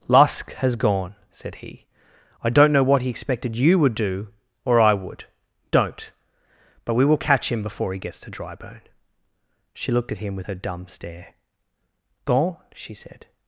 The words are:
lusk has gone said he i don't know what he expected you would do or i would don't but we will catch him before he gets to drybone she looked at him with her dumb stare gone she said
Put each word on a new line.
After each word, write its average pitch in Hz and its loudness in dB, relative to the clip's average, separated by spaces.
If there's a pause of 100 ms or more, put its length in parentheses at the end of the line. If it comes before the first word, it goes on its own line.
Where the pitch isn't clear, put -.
lusk - 4
has 127 0
gone 98 0 (160)
said - -10
he - -16 (580)
i 117 0
don't 147 6
know 143 4
what 131 4
he 127 -2
expected 117 -4
you 160 4
would 131 2
do 101 -4 (360)
or 120 4
i 107 6
would 95 -6 (460)
don't 110 0 (720)
but 117 -2
we 127 4
will 147 4
catch - 0
him 113 -4
before 104 -4
he 95 -6
gets 90 -10
to 113 -12
drybone 98 -12 (920)
she - -4
looked 120 0
at 95 -6
him 98 -6
with 95 -8
her 98 -6
dumb 92 -8
stare 87 -14 (920)
gone 156 0 (180)
she - -16
said - -16 (220)